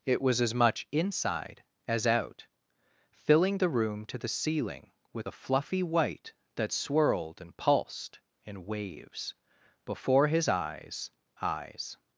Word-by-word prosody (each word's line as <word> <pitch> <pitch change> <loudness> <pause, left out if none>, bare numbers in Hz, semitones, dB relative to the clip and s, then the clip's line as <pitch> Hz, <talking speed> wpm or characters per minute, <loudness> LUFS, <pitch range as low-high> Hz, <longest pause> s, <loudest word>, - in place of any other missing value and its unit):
It 130 -2 +2
was 125 -2 +3
as 115 -2 +2
much 120 -2 +3
inside 170 +7 -1 0.2
as 115 +1 +1
out, 115 -2 +1 0.7
filling 185 +6 +4
the 185 -3 +4
room 110 -6 -1
to 120 - -7
the 120 - -6
ceiling 155 +7 -2 0.2
with - - -5
a - - -6
fluffy 140 +8 0
white 170 - 0 0.2
that - - -2
swirled 140 - +1
and 85 -1 -15
pulsed - - +1 0.3
in 100 -4 -11
waves 105 -7 -6 0.5
before 135 +3 +4
his 165 +2 +2
eyes 80 -5 -2 0.3
eyes. - - -4
125 Hz, 135 wpm, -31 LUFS, 105-155 Hz, 0.7 s, filling